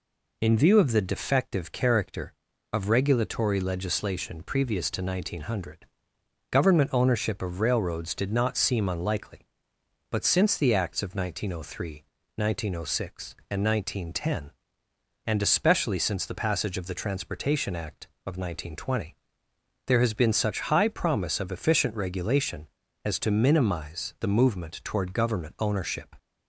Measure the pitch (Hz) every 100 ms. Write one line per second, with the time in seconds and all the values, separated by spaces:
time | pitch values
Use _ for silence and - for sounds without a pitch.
0 | _ _ _ _ 113 113 160 214 147 113
1 | 95 95 - 135 - 98 85 - 127 113
2 | 95 - 76 _ _ _ _ 107 98 117
3 | 139 123 107 - 107 98 92 92 92 -
4 | 104 92 - 85 - 135 131 98 - -
5 | 92 92 - 82 80 110 82 82 - _
6 | _ _ _ _ _ 135 180 170 139 127
7 | 127 120 - 104 90 90 113 123 90 82
8 | 82 - 98 113 123 - - 120 98 85
9 | 92 107 - - _ _ _ _ _ _
10 | _ 110 - 180 202 - 135 101 87 -
11 | 92 95 92 - 101 85 80 - 85 73
12 | _ _ _ - 107 107 107 85 80 -
13 | 95 - - - _ 98 107 110 98 101
14 | 82 - 160 110 71 _ _ _ _ _
15 | _ _ - 107 101 - 160 - - 92
16 | - 98 - - 110 101 104 92 90 90
17 | 104 95 - 87 139 151 - 85 80 -
18 | - _ - 92 90 82 - 80 - 127
19 | 76 _ _ _ _ _ _ _ - 123
20 | 120 - 117 104 110 - - 156 220 -
21 | 170 123 85 - 92 92 - 160 131 110
22 | 92 92 90 143 - 78 78 _ _ _
23 | 107 101 110 104 123 160 113 85 76 78
24 | - _ 104 104 127 95 82 - - 107
25 | 92 95 113 101 80 - 107 101 - -
26 | - - _ _